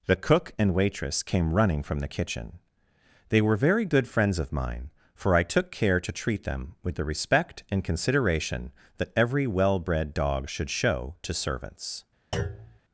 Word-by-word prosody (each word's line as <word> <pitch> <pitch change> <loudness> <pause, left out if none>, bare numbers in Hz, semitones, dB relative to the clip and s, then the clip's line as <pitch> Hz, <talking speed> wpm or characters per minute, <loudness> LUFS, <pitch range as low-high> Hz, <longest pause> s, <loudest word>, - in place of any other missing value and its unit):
The 95 - +6
cook 155 - +3
and 100 -4 +3
waitress 95 -6 0
came 85 -4 0
running 90 -8 +3
from 75 0 -4
the 70 - -4
kitchen. - - -6 0.7
They 110 - +6
were 110 0 +4
very 190 - +4
good 135 -9 +3
friends 100 -7 +2
of 75 -4 -4
mine, 65 -2 -5 0.3
for 95 -3 +2
I 85 - +6
took 180 - 0
care 95 -5 +2
to 90 - -6
treat 110 -5 -3
them 65 -2 -6
with - - -4
the - - -3
respect 75 +1 +1
and 95 -2 -1
consideration 85 - 0 0.3
that - - -4
every 125 +5 +3
well 95 -4 +2
bred 80 -4 -2
dog 70 -2 -1
should - - -5
show 65 +6 0
to - - -5
servants. - - -5
90 Hz, 170 wpm, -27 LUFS, 75-110 Hz, 0.7 s, The